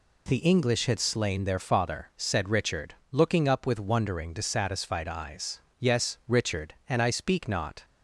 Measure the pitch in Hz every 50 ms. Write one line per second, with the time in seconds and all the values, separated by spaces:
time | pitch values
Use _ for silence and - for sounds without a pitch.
0 | _ _ _ _ _ - 135 117 - 165 185 185 143 120 117 - - - 113 -
1 | - - - 113 107 101 95 95 98 95 95 92 - - 120 101 90 78 80 82
2 | - - _ - - - - 113 95 95 110 107 - - - 80 73 - - -
3 | _ _ - 131 165 - - 170 151 139 135 - - 131 120 107 101 95 117 117
4 | 110 101 92 82 80 82 82 98 - - - 120 101 92 95 - - - 95 85
5 | 80 85 82 82 78 73 76 - - - - - _ _ _ _ 123 123 120 120
6 | - - - _ _ - 117 123 - - - 82 76 - - _ _ - 135 120
7 | 117 123 - - - - 190 170 - - 101 85 78 76 - - - _ _ _